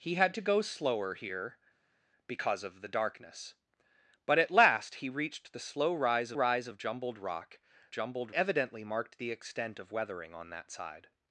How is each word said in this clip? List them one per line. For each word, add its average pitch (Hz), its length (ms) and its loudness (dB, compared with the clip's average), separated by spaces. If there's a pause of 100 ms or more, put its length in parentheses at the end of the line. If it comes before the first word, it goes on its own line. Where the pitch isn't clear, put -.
He 170 140 -2
had 185 180 6
to 220 80 -4
go 202 220 4
slower 110 500 0
here, 92 460 -8 (680)
because 104 380 -2
of 95 160 -10
the 101 80 -10
darkness. 101 680 -4 (720)
But 147 140 6
at 165 100 2
last 175 460 6
he 139 120 -8
reached 147 440 -8
the - 80 -10
slow 156 340 0
rise 120 380 2
rise 123 360 2
of 104 100 -12
jumbled 120 400 -4
rock 90 420 -6 (320)
jumbled 120 440 -4
evidently 147 500 0
marked 110 340 -4
the 120 140 -4
extent 113 480 -6
of 92 100 -14
weathering 98 420 -4
on 85 180 -14
that 85 200 -10
side. 80 380 -12 (240)